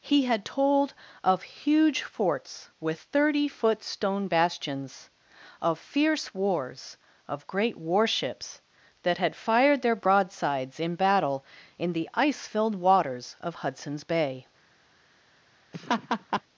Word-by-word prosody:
He 285 Hz, -2 st, +3 dB
had 230 Hz, -5 st, +1 dB
told 280 Hz, +2 st, +2 dB, 0.3 s
of 185 Hz, 0 st, +3 dB
huge 305 Hz, -1 st, +2 dB
forts -, -, -4 dB
with 160 Hz, 0 st, -3 dB
thirty 290 Hz, -, +1 dB
foot 220 Hz, -5 st, 0 dB
stone 195 Hz, -1 st, -2 dB
bastions, 155 Hz, -6 st, -1 dB, 0.5 s
of 165 Hz, -1 st, +1 dB
fierce 305 Hz, -, 0 dB
wars, 190 Hz, -9 st, -3 dB, 0.3 s
of 145 Hz, 0 st, -7 dB
great 205 Hz, +4 st, -1 dB
warships 190 Hz, +7 st, 0 dB, 0.4 s
that 175 Hz, -1 st, +2 dB
had 175 Hz, -3 st, 0 dB
fired 255 Hz, +4 st, +4 dB
their 230 Hz, -2 st, +2 dB
broadsides 190 Hz, -9 st, +1 dB
in 170 Hz, +1 st, -2 dB
battle 170 Hz, -8 st, +2 dB, 0.3 s
in 170 Hz, +1 st, -2 dB
the 165 Hz, -1 st, -4 dB
ice 270 Hz, +3 st, +1 dB
filled 215 Hz, 0 st, 0 dB
waters 175 Hz, -10 st, +2 dB
of 170 Hz, -1 st, -6 dB
Hudson's 145 Hz, +2 st, -7 dB
Bay. 145 Hz, -7 st, -2 dB
190 Hz, 115 wpm, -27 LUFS, 160-235 Hz, 0.5 s, fired